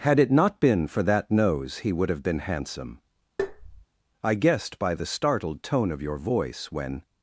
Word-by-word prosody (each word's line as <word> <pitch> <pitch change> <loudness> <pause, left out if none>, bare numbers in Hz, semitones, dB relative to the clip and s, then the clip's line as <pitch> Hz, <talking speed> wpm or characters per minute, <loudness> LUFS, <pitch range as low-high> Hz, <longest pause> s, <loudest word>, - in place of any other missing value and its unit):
Had 145 0 +5
it 135 -2 +6
not 200 +9 +5
been 110 - +4
for - - -1
that 105 0 +2
nose 85 -11 +2
he 105 -5 -2
would 95 +2 0
have 75 -7 -3
been - - -1
handsome. - - -7 1.2
"I 110 -1 +3
guessed 105 - +1
by - - 0
the - - -6
startled 80 -2 -1
tone 120 - 0
of 75 -1 -7
your 75 0 -4
voice, 60 -3 -3
when 70 -3 -6
95 Hz, 185 wpm, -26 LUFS, 75-120 Hz, 1.2 s, it